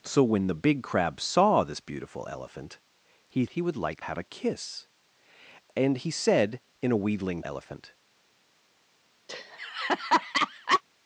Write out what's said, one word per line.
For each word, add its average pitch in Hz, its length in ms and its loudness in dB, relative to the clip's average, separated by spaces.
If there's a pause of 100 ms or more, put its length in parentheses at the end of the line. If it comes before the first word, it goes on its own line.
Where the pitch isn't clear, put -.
So - 200 4
when 107 240 4
the 90 80 0
big 139 260 2
Crab 85 380 0
saw 180 440 4
this 71 160 -6
beautiful - 500 -10
elephant, 65 500 -12 (500)
he 127 200 0
he 170 120 -4
would 170 160 -2
like 82 240 -4
have - 200 -8
a - 120 -10
kiss; - 580 -6 (880)
and 135 200 4
he 143 140 -6
said 131 500 2 (220)
in 127 80 0
a 120 60 4
wheedling 95 480 0
Elephant! 69 520 -12 (3000)